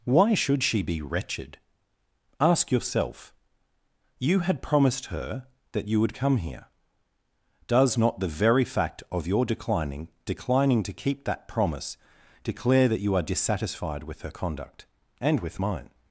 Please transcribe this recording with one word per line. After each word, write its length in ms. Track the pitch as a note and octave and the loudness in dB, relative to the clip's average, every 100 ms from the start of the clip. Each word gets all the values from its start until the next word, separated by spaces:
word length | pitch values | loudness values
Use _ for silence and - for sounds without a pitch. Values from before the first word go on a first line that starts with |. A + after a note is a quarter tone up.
"Why 280 | - C#3 A3 | 4 4 6
should 300 | A3 - C#3 | 2 2 0
she 180 | - A2 | 2 0
be 180 | E2 E2 | 0 -4
wretched?" 600 | C#2+ E2+ - - C2+ - _ _ _ _ _ _ _ _ | -2 -4 -4 -10 -10 -16 _ _ _ _ _ _ _ _
"Ask 320 | D#3 E3+ - | 2 2 2
yourself. 640 | B2 - A#2 C2 - - _ _ _ _ _ _ _ _ _ | 0 2 0 -2 -6 -20 _ _ _ _ _ _ _ _ _
You 220 | C3 F#3+ | 0 2
had 240 | E3+ D3 | 0 -4
promised 500 | - D3 C#3 - - | 0 4 4 2 -8
her 340 | D#2 C2 A#2 - _ _ | -8 -6 -8 -10 _ _
that 140 | G#2+ G2 | -6 0
you 140 | G#2+ | 2
would 140 | A2 | 2
come 220 | - C#3 B2+ | 0 0 0
here. 320 | D#2 B1+ - _ _ _ _ _ _ _ _ _ - | -2 -10 -16 _ _ _ _ _ _ _ _ _ 0
Does 320 | A#2+ C3+ A#2+ | 4 4 4
not 200 | A2+ - | 2 2
the 80 | F#2 | -4
very 380 | D#2 A2 B2+ | 2 4 4
fact 380 | B2 - E2 - - | 2 0 -2 -4 -6
of 160 | F2+ E2 | -4 0
your 180 | G2+ | 0
declining 640 | B2 A#2 - G2 D2 C#2 D#2+ _ | 0 -2 -2 -2 -2 -6 -10 _
declining 560 | - F#2 - B2+ C#3 A#2+ | -8 -8 0 2 4 2
to 200 | G2+ - | 0 -4
keep 240 | C#3 C#3 | -4 -4
that 220 | - - - | -4 -6 -6
promise 500 | - F#2+ D2 - - _ _ _ _ | -2 0 -2 -10 -16 _ _ _ _
declare 440 | - - A#2+ C3 B2+ | -8 -2 2 4 4
that 140 | A2 | 2
you 120 | G2+ | 0
are 80 | F#2+ | 0
dissatisfied 800 | D#2+ F2+ - G#2 G#2 - E2+ D2 | 0 -2 -2 -2 -4 -4 -6 -6
with 220 | D2 D#2+ | -8 -10
her 80 | D#2 | -10
conduct, 560 | - F2+ C#2+ C2+ - - _ _ _ | -6 -6 -4 -10 -16 -20 _ _ _
and 220 | C3 D3 | -2 -2
with 180 | E2+ - | -4 -4
mine?" 320 | G2 E2 A#1+ _ _ | -4 -4 -10 _ _